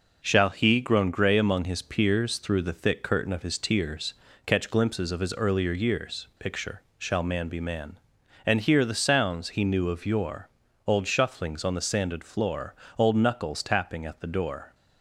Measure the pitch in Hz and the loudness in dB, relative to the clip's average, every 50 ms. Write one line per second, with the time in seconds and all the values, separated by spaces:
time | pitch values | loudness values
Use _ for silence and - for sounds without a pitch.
0 | _ _ _ _ - - - 104 98 95 - - - 110 117 123 123 - 113 104 | _ _ _ _ -4 4 4 4 4 4 2 2 4 4 4 4 2 2 2 4
1 | 98 92 85 - 104 98 101 107 107 101 95 92 82 90 90 - - _ - - | 4 2 2 2 4 4 4 4 4 2 0 0 0 -2 -4 -6 -8 _ -2 0
2 | 107 98 101 110 117 117 - - - - 104 95 85 87 80 - - 104 90 - | 2 2 2 0 0 -4 -6 -8 -2 0 0 0 0 -2 -6 -2 -2 -2 -2 -2
3 | - - 107 80 - - 95 80 - 87 - - - - 113 101 85 73 76 76 | -2 -2 -2 -2 -2 -4 -6 -6 -6 -6 -6 -6 -2 0 0 0 0 -2 -6 -8
4 | - - - _ _ - - _ _ - 104 98 - - - 110 113 113 - - | -8 -10 -10 _ _ -20 -20 _ _ 0 0 0 0 0 0 2 2 2 0 -4
5 | 90 82 90 82 95 87 - - 113 101 95 95 92 87 87 90 110 120 107 78 | -4 -4 -2 -2 -2 -4 -2 -2 0 0 2 2 0 0 -2 0 0 -2 -2 -2
6 | 80 - - - - _ _ _ - 98 - - - - - - _ _ _ _ | -6 -10 -12 -14 -14 _ _ _ -10 -8 -6 -6 -8 -10 -12 -14 _ _ _ _
7 | - - 98 90 85 90 90 87 85 82 85 85 85 87 82 80 76 76 90 _ | -6 -2 -2 -2 0 -2 -2 -2 -4 -6 -6 -6 -6 -6 -6 -8 -10 -12 -16 _
8 | _ _ _ _ _ _ - - - - 113 110 104 - 151 147 127 113 110 - | _ _ _ _ _ _ -20 -6 0 0 0 2 4 4 4 4 4 2 0 -2
9 | - - 143 135 113 92 87 85 85 - - 110 104 98 95 95 90 87 87 85 | 2 2 2 4 2 0 -2 -4 -6 -6 -2 0 2 2 2 2 2 0 -2 -4
10 | - 104 110 110 92 76 - - - _ _ _ _ _ _ _ _ - 104 101 | -2 -2 -2 0 -2 -4 -6 -10 -14 _ _ _ _ _ _ _ _ 2 2 2
11 | 95 - - - 131 123 - - 92 82 78 78 - 95 90 87 - - - 104 | 2 0 2 2 0 0 0 -6 -6 -6 -6 -4 -4 -2 -2 -2 -2 -2 0 0
12 | 95 90 85 80 - - - 107 110 95 78 73 - - - - - - - - | 0 0 -4 -6 -10 -6 -4 -2 -2 -2 -2 -4 -8 -10 -12 -18 -20 -14 2 4
13 | 113 113 107 110 110 120 120 - - 78 76 - - - 107 98 87 - - 82 | 4 6 6 6 4 4 2 0 -6 -6 -6 -8 -2 0 0 0 0 -4 -8 -8
14 | 80 80 82 _ - 82 85 95 90 76 69 69 - - _ _ _ _ _ _ | -8 -8 -10 _ -8 -4 -2 -2 -2 -2 -4 -8 -12 -18 _ _ _ _ _ _